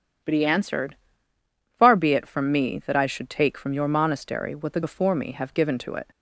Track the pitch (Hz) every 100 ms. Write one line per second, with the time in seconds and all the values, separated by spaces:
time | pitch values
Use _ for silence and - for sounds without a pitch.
0 | _ _ - 156 151 170 - 143 135 -
1 | _ _ _ _ _ _ _ _ 240 208
2 | 160 135 - 147 139 147 127 - - 143
3 | 135 - 131 - 143 - 139 139 147 151
4 | 156 139 - - - 147 196 - 165 -
5 | 190 170 - 139 135 - 151 123 - -
6 | - _